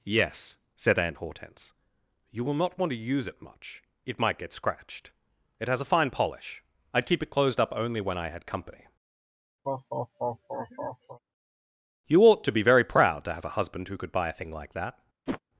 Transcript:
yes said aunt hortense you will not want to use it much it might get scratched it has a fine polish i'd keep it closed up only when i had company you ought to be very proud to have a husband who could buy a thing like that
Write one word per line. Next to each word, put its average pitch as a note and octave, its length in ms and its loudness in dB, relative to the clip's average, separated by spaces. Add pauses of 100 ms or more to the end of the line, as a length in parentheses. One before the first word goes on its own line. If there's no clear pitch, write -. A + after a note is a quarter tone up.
yes G2+ 540 -2 (180)
said - 220 2
aunt E2+ 200 -2
hortense - 560 -14 (580)
you A2+ 120 -6
will C#3+ 120 -2
not F3 220 -2
want F3+ 140 0
to B2 60 -2
use A#2 300 -2
it - 140 -12
much - 420 -18 (200)
it - 160 -8
might A2 200 2
get F2 120 -10
scratched - 600 -6 (480)
it A#2 80 -4
has B2+ 120 0
a C3+ 120 -2
fine D#3+ 180 4
polish - 540 -4 (280)
i'd B2 140 0
keep E3 160 2
it - 80 -4
closed C3+ 300 2
up A#2 120 4
only A#2 300 -2
when F#2+ 160 -2
i E2+ 120 -4
had E2 180 -12
company - 400 -8 (3250)
you E3+ 160 6
ought A3 240 8
to C3+ 60 0
be G#2+ 100 2
very A#2+ 220 6
proud E2+ 420 2
to E2+ 80 -4
have E2 100 -10
a - 140 -4
husband F#2 320 -4
who G2 80 -8
could F2 140 -10
buy F2 180 0
a - 40 -8
thing D#2+ 180 -10
like D2+ 200 -12
that F#2 320 -8 (560)